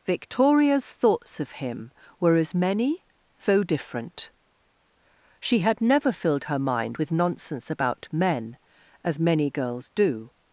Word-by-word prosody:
Victoria's 280 +8 +3
thoughts 465 +3 +1
of - - -5
him 120 -3 -8 0.3
were 170 -2 +5
as 165 +1 +1
many, 215 - 0 0.4
though 200 -1 +4
different. 150 -3 -5 1.1
She 240 -3 +3
had 220 +4 +1
never 270 +4 +4
filled 155 -10 -1
her 145 - -2
mind 120 -4 -2
with 155 +4 -3
nonsense 165 -6 -2
about 135 -6 -2
men, 155 -9 -1 0.5
as 165 -3 -2
many 160 -4 +2
girls 125 -2 -5
do. 125 - 0
165 Hz, 130 wpm, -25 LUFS, 135-215 Hz, 1.1 s, were